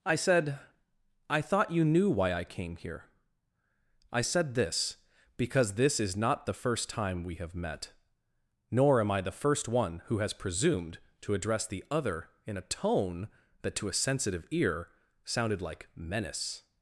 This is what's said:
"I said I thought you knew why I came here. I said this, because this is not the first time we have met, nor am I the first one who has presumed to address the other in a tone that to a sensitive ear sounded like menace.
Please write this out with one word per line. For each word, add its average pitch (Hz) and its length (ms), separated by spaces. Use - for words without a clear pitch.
"I 170 100
said 156 440
I 151 120
thought 120 300
you 165 140
knew 170 240
why 95 240
I 87 100
came 85 320
here. 85 300
I 120 100
said 147 340
this, - 420
because 117 380
this 135 240
is 98 160
not 113 300
the 104 80
first 117 380
time 92 340
we 87 120
have 85 180
met, 85 400
nor 127 300
am 104 100
I 98 100
the 92 100
first - 380
one 104 360
who 110 140
has 104 140
presumed 90 680
to - 120
address 104 340
the 95 240
other 113 380
in 101 120
a 90 60
tone 104 680
that 98 140
to 104 140
a 87 40
sensitive 107 580
ear 92 380
sounded 107 360
like 80 320
menace. 85 720